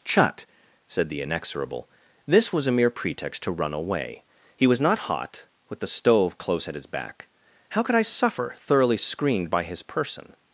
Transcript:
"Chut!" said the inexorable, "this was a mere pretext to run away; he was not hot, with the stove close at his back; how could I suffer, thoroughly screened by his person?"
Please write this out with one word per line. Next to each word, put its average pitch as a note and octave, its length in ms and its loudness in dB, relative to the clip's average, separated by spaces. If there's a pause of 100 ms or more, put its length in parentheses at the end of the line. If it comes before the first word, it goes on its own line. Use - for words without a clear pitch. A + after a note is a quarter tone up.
"Chut!" - 440 2 (400)
said E2 220 -2
the C#2+ 120 -6
inexorable, C#2 680 -6 (380)
"this F#3+ 280 4
was D3 120 0
a C3 60 2
mere A#2+ 180 4
pretext D2 520 -6
to F#2+ 100 -4
run D#2 220 -2
away; D2+ 480 -4 (340)
he C3 100 4
was B2 140 4
not F3+ 200 2 (100)
hot, C2+ 340 -6 (240)
with - 120 -12
the F#2+ 60 -6
stove G2+ 520 2
close F2 320 -2
at D2+ 40 -8
his C#2+ 120 -10
back; - 420 -10 (440)
how G#3+ 100 0
could A#3+ 140 0
I A3+ 60 4
suffer, E3 560 0
thoroughly C3 380 4
screened G#2 540 -2
by F2 140 0
his E2+ 180 -8
person?" - 540 -8 (180)